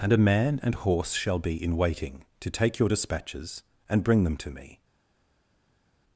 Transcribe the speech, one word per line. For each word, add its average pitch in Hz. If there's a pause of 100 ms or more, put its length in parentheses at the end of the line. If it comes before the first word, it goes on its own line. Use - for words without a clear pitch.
And 101
a 117
man 110
and 120
horse 85
shall 92
be 82
in 87
waiting 76 (140)
to -
take 117
your 107
dispatches - (260)
and 104
bring 110
them 80
to -
me. 67 (1400)